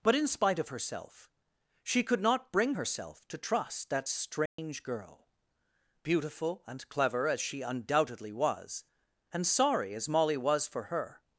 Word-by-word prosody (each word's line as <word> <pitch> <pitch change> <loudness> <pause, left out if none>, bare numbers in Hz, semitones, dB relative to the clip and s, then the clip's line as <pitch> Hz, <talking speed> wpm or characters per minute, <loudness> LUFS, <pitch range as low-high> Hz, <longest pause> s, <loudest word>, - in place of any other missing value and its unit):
But 225 +1 +7
in 295 +1 +3
spite 200 -9 +3
of 160 - -2
herself, - - -7 0.5
she 250 -1 +3
could 240 -2 +1
not 255 +4 +3
bring 225 +9 +3
herself - - -4
to - - -8
trust - - -2
that - - -1
strange 155 -2 -3
girl, 100 - -8 0.8
beautiful 160 +1 -1
and 130 +2 -11
clever 130 -2 +2
as - - +1
she 140 - -3
undoubtedly 125 -3 0
was, 150 +7 -2 0.5
and 175 +1 -1
sorry 180 - +4
as 115 +8 -3
Molly 155 -1 +4
was 150 +3 +2
for 150 - -6
her. - - -5
155 Hz, 155 wpm, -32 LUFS, 130-195 Hz, 0.8 s, But